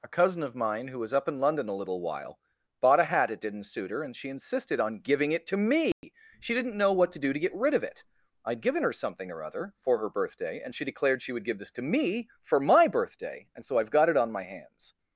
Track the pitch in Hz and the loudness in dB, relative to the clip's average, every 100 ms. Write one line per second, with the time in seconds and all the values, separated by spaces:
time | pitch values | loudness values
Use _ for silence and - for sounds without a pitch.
0 | - - 185 175 143 123 110 110 131 127 | -4 4 4 4 -6 -2 -2 -2 -6 -6
1 | 110 139 165 139 139 156 110 98 92 92 | 0 0 0 0 2 2 -2 -4 -2 -2
2 | 82 73 65 - _ _ _ _ 127 147 | -2 -4 -8 -14 _ _ _ _ 6 6
3 | 156 170 117 110 107 104 101 120 92 113 | 4 2 0 -2 -6 -8 -8 -8 -6 -6
4 | 147 - 131 135 - 262 - 123 110 107 | -8 -10 -10 -10 -4 -4 -2 0 0 -2
5 | 123 139 147 165 - 196 208 311 294 - | 0 2 2 0 -2 0 2 2 2 -2
6 | - _ - _ - 233 247 208 202 190 | -8 _ -20 _ -4 -2 -2 0 2 4
7 | 175 156 139 143 175 185 269 165 110 - | 2 2 -2 0 -2 0 0 2 -2 -8
8 | - _ _ _ 113 120 123 226 202 113 | -20 _ _ _ -6 -2 -2 0 -2 -2
9 | 113 90 92 82 78 104 196 _ - 117 | -6 -6 -10 -8 -8 -8 -10 _ 0 2
10 | 107 101 90 - 85 107 - - 139 - | 0 -2 -2 -4 -6 -6 -10 -8 -8 0
11 | 139 131 - 120 104 104 101 - 131 254 | 0 0 -2 -4 -4 -6 -6 -8 -2 0
12 | 240 226 233 _ - 143 143 285 320 131 | 0 -2 -8 _ 0 2 6 6 6 2
13 | 98 - 85 65 - - 113 123 110 147 | -2 -6 -10 -10 -16 -16 -2 0 4 4
14 | 160 147 117 104 92 92 64 _ - _ | 6 4 2 -2 -8 -14 -16 _ -20 _
15 | _ | _